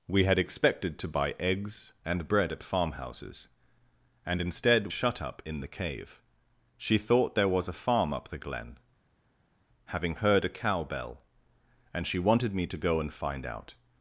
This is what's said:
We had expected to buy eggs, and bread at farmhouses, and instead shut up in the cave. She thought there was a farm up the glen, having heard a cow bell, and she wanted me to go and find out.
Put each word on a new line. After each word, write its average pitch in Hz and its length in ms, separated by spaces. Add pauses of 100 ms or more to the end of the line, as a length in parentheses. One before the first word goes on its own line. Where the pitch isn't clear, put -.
We 98 160
had 95 160
expected 90 580
to - 100
buy 73 320
eggs, 98 540 (120)
and 82 220
bread 98 240
at 69 120
farmhouses, - 840 (760)
and 87 160
instead 98 480
shut - 340
up 65 240
in 78 140
the 69 80
cave. 69 520 (560)
She - 220
thought 120 360
there 101 140
was 92 200
a 90 100
farm 107 340
up 64 160
the 76 100
glen, 60 400 (1080)
having 85 300
heard 104 280
a 87 120
cow 92 280
bell, 62 360 (720)
and 87 140
she 98 120
wanted 107 360
me 87 120
to 87 100
go 80 240
and 76 120
find 69 320
out. 55 300 (260)